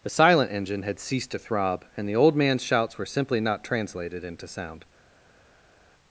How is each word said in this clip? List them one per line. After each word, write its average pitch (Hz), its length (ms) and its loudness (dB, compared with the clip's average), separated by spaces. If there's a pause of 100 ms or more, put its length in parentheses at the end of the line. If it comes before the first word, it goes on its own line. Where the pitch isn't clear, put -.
The 104 60 -6
silent 156 440 6
engine 98 320 -4
had 101 160 -4
ceased - 320 -4
to 101 80 -6
throb, 95 440 -2 (140)
and 104 100 -6
the 101 80 -2
old 147 200 6
man's 139 280 2
shouts 117 340 0
were 101 80 -6
simply 127 360 -2
not 110 220 -2
translated 90 600 -6
into 87 240 -12
sound. 80 380 -10 (1300)